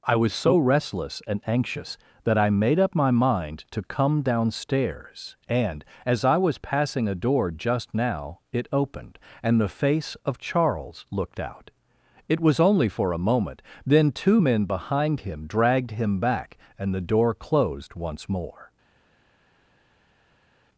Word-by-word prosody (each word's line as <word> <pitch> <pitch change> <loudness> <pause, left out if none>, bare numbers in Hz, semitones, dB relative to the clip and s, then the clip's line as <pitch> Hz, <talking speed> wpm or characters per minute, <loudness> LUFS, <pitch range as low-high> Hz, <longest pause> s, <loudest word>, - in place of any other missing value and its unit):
I - - +3
was 115 -3 +2
so 180 - +4
restless 145 -1 +1
and 105 -1 -3
anxious, 115 0 -2 0.3
that 110 -1 +2
I 105 0 +4
made 110 - +3
up 190 -1 +2
my 140 -5 +3
mind 110 -12 +1
to 110 - -6
come 140 +8 0
downstairs, 120 +1 -2
and, 105 - -1 0.2
as 125 0 +1
I 130 +5 +5
was 180 -5 +1
passing 140 -4 -1
a 100 - -1
door 120 0 0
just 120 +8 -3
now, 95 -9 -3
it 120 0 -2
opened, 140 0 -3 0.2
and 115 0 +3
the 105 - +2
face 145 - -1
of 140 -4 -3
Charles 165 -3 -1
looked - - -5
out. - - -9 0.6
It 160 +1 +2
was 160 -1 +4
only 180 - +5
for 90 -1 -2
a 85 - -3
moment, 105 +4 0 0.2
then 150 +1 +6
two 195 - +4
men 120 - +3
behind 140 +9 -1
him 80 -6 -9
dragged 120 +4 +2
him 105 -4 -1
back - - -2 0.2
and 95 -1 -3
the 95 - -3
door 110 +5 +2
closed 70 +4 -1
once 85 -2 -8
more." 95 -4 -7
120 Hz, 155 wpm, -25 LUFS, 100-140 Hz, 0.6 s, then